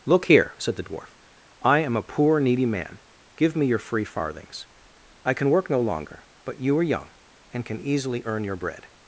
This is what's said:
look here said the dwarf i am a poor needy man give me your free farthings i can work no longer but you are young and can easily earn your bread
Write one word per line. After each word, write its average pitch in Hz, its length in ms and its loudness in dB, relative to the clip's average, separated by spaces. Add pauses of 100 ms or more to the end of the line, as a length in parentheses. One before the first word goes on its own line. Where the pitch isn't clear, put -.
look 180 200 4
here 123 320 6
said - 180 -4
the 95 80 -8
dwarf - 320 -12 (460)
i 139 180 4
am 139 160 -2
a 110 60 0
poor 151 380 2
needy 127 260 2
man 104 340 -4 (360)
give 160 200 0
me 151 100 2
your 120 140 2
free 110 260 -4
farthings - 640 -8 (580)
i 131 80 2
can 139 160 0
work 185 200 2
no 135 120 2
longer 82 420 -4 (220)
but - 140 -8
you 139 180 0
are 170 60 0
young 107 260 -2 (440)
and 120 120 -6
can - 160 -8
easily 131 440 -4
earn 110 180 -4
your 98 120 -4
bread 85 320 -8 (200)